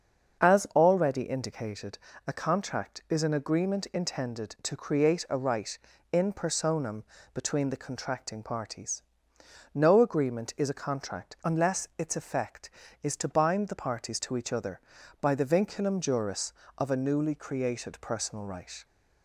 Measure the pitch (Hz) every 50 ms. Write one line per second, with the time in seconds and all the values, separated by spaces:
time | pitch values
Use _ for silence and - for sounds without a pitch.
0 | _ _ _ _ _ _ _ _ - 175 190 208 - - - 151 160 180 190 185
1 | 165 139 131 135 117 - 131 131 120 107 - - 120 107 101 - - 101 - -
2 | - - - - _ - - - - 160 170 202 196 - - 113 98 - _ -
3 | _ _ 165 156 156 156 151 147 139 - 160 165 180 190 196 202 190 - - 175
4 | 180 - - - 131 120 117 117 110 101 - _ - - - - - - 151 143
5 | 147 156 170 170 - - 147 131 131 135 117 110 95 - - - - - - _
6 | _ _ - 175 185 208 196 - - 160 - - - 156 160 160 135 110 107 107
7 | - _ - - - _ _ - - - - 147 139 135 131 - - - 127 -
8 | - - 131 - _ - 110 110 107 - 120 113 110 - - 98 101 - - -
9 | _ _ _ _ _ _ _ _ - - - - - _ _ 139 156 160 190 226
10 | 240 - - 160 139 127 120 113 117 - - - 147 131 143 - - 147 139 139
11 | - - - 90 - _ - _ - 170 165 160 165 180 190 - - - _ -
12 | 165 - - 165 - - - 135 110 - _ - - - _ - - - - _
13 | - 147 - _ - 147 - 156 156 160 180 202 208 190 196 - - 139 120 113
14 | - - 110 - - - 131 120 117 - 123 113 98 98 90 - _ _ - -
15 | - - - _ - 143 139 131 143 127 165 180 208 - - - 202 196 196 185
16 | 156 143 131 117 107 101 95 - - - _ _ - - _ - 139 131 135 131
17 | 131 139 147 147 151 156 147 _ - - 143 131 127 123 120 117 - - - -
18 | - - 117 110 - - - 107 104 101 92 90 87 - - - - _ _ _
19 | _ _ _ _